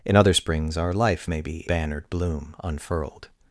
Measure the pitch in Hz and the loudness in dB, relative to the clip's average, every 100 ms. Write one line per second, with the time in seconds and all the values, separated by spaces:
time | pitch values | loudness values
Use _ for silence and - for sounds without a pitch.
0 | - 101 101 90 - 78 78 80 87 95 | 6 6 8 4 0 -2 -2 -2 -2 0
1 | 113 85 - 80 78 80 - 85 78 76 | 0 0 -2 -4 -4 -10 -4 -2 -2 -6
2 | - 87 87 78 73 - 87 73 - 85 | -6 -4 -2 -4 -8 -10 -8 -8 -4 -6
3 | 71 - - _ _ | -6 -12 -20 _ _